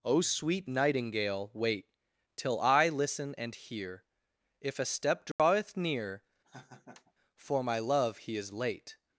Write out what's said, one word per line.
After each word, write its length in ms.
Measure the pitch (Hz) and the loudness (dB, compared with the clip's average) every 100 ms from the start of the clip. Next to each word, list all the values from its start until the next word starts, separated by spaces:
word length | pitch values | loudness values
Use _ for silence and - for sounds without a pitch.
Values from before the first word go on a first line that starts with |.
O 180 | 120 147 | 4 4
sweet 460 | 180 - 151 185 185 | 4 0 0 -2 -2
nightingale 840 | 127 143 135 117 107 101 98 104 | 2 2 2 0 0 0 -2 -6
wait 340 | 110 113 104 - _ _ _ _ | -2 0 0 -6 _ _ _ _
Till 240 | - 135 110 | -6 -2 2
I 300 | 117 139 165 | 6 6 4
listen 460 | 143 143 - 143 - | 2 -2 -2 -8 -6
and 160 | 117 | -8
hear 500 | - - 110 92 92 _ _ _ _ _ _ | -10 -10 -8 -8 -10 _ _ _ _ _ _
If 200 | 139 - | -8 -4
a 60 | |
step 400 | 127 - 147 165 | -4 -2 0 -2
draweth 520 | - - 156 208 208 - | -4 2 4 4 0 -4
near, 460 | 175 131 104 98 _ _ _ 135 - 120 - - _ _ _ _ | -2 -2 -4 -8 _ _ _ -20 -18 -20 -20 -20 _ _ _ _
For 260 | - 139 | -2 0
my 160 | 123 113 | 2 0
love 380 | 113 143 120 104 | 2 2 2 -2
he 180 | - 107 | -4 -4
is 160 | 98 | -4
late!" 440 | 101 123 95 - - _ | -4 -2 -4 -10 -20 _